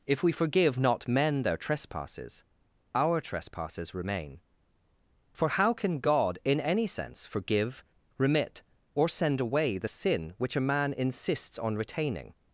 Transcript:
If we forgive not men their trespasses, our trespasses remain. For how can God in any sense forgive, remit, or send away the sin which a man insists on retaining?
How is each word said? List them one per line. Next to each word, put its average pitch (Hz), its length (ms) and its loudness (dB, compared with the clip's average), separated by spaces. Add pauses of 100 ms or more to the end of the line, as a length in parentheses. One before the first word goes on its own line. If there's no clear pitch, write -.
If 139 180 0
we 175 80 6
forgive 160 480 4
not 127 280 2
men 139 360 2
their 87 140 2
trespasses, - 840 -6 (520)
our 160 260 2
trespasses - 720 -6
remain. 87 480 -6 (920)
For - 160 0
how 208 240 2
can 175 260 -2
God 123 440 2
in 143 160 2
any 185 280 0
sense - 380 -6
forgive, 107 580 -2 (340)
remit, 139 460 0 (300)
or 147 140 4
send 147 320 2
away 127 380 0
the 107 120 -2
sin 90 500 -2
which 127 180 -2
a 139 40 2
man 139 340 0
insists - 640 -2
on 110 180 0
retaining? 110 580 -4 (200)